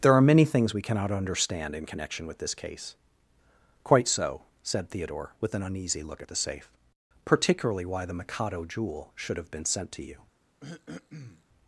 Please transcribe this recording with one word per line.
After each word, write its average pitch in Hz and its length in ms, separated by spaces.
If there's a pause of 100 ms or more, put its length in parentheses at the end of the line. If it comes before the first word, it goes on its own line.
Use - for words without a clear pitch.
"There 135 120
are 131 80
many 151 240
things 120 280
we 104 80
cannot 101 300
understand 90 640
in 78 100
connection 80 400
with 80 140
this - 160
case." - 400 (880)
"Quite 127 240
so," 73 360 (200)
said 92 260
Theodore, 76 500
with 110 140
an 101 80
uneasy 92 420
look 76 200
at 73 80
the 78 80
safe; - 360 (540)
"particularly 123 600
why 92 200
the 90 80
Mikado 90 520
Jewel 82 500
should - 220
have 82 120
been 78 160
sent - 280
to - 100
you. 67 180 (1500)